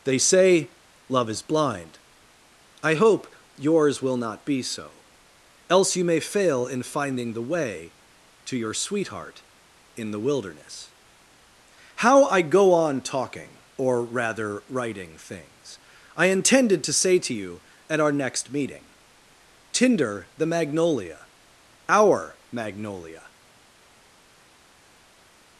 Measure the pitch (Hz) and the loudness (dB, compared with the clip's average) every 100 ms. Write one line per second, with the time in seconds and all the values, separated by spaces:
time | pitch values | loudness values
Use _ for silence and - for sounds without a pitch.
0 | - 131 - 185 185 175 147 - _ _ | 0 0 4 6 6 4 2 -14 _ _
1 | - 127 113 107 - 156 147 98 82 - | -2 -2 -2 -6 -2 0 0 -4 -12 -20
2 | _ _ _ _ _ _ _ _ 147 156 | _ _ _ _ _ _ _ _ -2 4
3 | 220 170 - - _ - 139 165 147 123 | 4 2 -2 -20 _ -6 2 4 2 0
4 | 131 127 113 101 - 135 - - 76 - | -4 -4 -6 -8 -4 -4 -4 -10 -14 -20
5 | _ _ _ _ _ _ - 180 156 180 | _ _ _ _ _ _ 2 2 4 0
6 | 175 160 - 208 185 131 123 127 120 151 | 2 0 0 0 0 0 -2 -6 -6 -6
7 | 143 127 120 113 120 170 135 87 82 _ | -4 -4 -6 -8 -6 -4 -4 -8 -14 _
8 | _ _ _ _ - 131 110 107 - 202 | _ _ _ _ -8 -6 -4 -6 -4 -4
9 | 170 98 73 - _ _ _ _ _ - | -6 -10 -16 -18 _ _ _ _ _ -12
10 | 110 104 120 139 98 73 - - - _ | -8 -4 -4 -4 -6 -16 -20 -20 -20 _
11 | _ _ _ _ _ _ _ - - - | _ _ _ _ _ _ _ -20 -20 0
12 | 226 277 277 190 160 180 196 170 160 135 | 6 6 6 2 4 4 6 4 2 -2
13 | - 139 117 - - - _ - 131 123 | -6 -6 -6 -12 -18 -20 _ -4 0 0
14 | 117 120 117 107 107 101 - 127 120 98 | -2 -4 -4 -4 -6 -8 -8 -8 -6 -10
15 | 87 78 - 95 71 - - - - - | -14 -18 -16 -16 -18 -20 -20 -20 -20 -20
16 | - - 180 190 - 262 240 175 143 139 | -16 0 2 2 4 4 6 0 0 0
17 | 190 180 - 113 92 87 _ - - 156 | 2 2 2 -8 -8 -14 _ -20 -6 0
18 | 151 143 127 - - 139 117 73 - - | 0 0 -4 -6 -6 -6 -8 -10 -20 -20
19 | _ _ _ _ _ _ _ - 254 214 | _ _ _ _ _ _ _ 2 2 2
20 | 120 101 - - 160 170 151 156 170 135 | 0 -4 -12 -6 -4 -2 -2 0 0 0
21 | 87 78 - _ _ _ _ _ - 190 | -6 -14 -20 _ _ _ _ _ 0 4
22 | 208 120 78 - _ 120 107 98 107 95 | 4 4 -2 -16 _ -10 -8 -10 -10 -12
23 | 82 80 - _ _ _ _ _ _ _ | -14 -18 -20 _ _ _ _ _ _ _
24 | _ _ _ _ _ _ _ _ _ _ | _ _ _ _ _ _ _ _ _ _
25 | _ _ _ _ _ | _ _ _ _ _